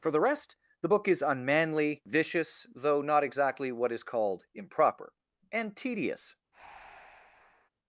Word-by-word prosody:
For 160 - 0
the 155 - +3
rest, 290 - +1 0.3
the - - -1
book 205 -1 +3
is 180 - +4
unmanly, 150 +2 +2
vicious 160 +6 0
(though 145 -5 +1
not 150 0 +3
exactly 135 0 -1
what 120 +1 -1
is 115 - -6
called 105 -6 -2
improper) - - 0 0.4
and 220 -2 -3
tedious." 300 - -4
150 Hz, 130 wpm, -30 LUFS, 140-200 Hz, 0.4 s, is